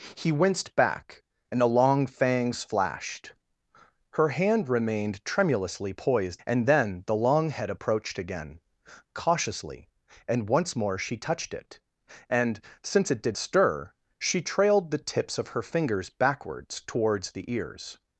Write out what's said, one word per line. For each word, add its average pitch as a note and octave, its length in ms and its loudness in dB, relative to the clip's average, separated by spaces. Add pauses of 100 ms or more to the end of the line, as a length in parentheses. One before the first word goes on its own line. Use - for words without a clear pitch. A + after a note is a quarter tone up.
(140)
He - 160 0
winced F3+ 440 0
back, - 460 0 (300)
and A#2+ 100 2
the B2 60 6
long C3 400 4
fangs B2 560 0
flashed; - 720 -4 (760)
her D#3 160 2
hand F#3+ 380 0
remained A2 560 -2
tremulously G2+ 680 0
poised F#2+ 540 0
and A#2+ 200 2
then A2 420 2
the A2 80 2
long C#3 340 2
head A2+ 200 -6
approached G#2+ 480 -4
again, E2+ 440 -8 (520)
cautiously, G#2 760 -2 (400)
and A#2 180 0
once D3 300 2
more G2+ 200 0
she A#2 200 -6
touched - 360 -6
it, - 280 -14 (480)
and A#2+ 340 0 (200)
since - 280 2
it A#2 100 0
did G#2+ 160 -2
stir, F#2 560 0 (280)
she - 200 -2
trailed G3 520 2
the D3+ 100 -4
tips - 380 -2
of - 180 -6
her A2+ 60 -4
fingers A#2 460 -2
backwards F2+ 760 -2
towards G#2+ 460 0
the G2 200 -8
ears. E2+ 460 -6 (220)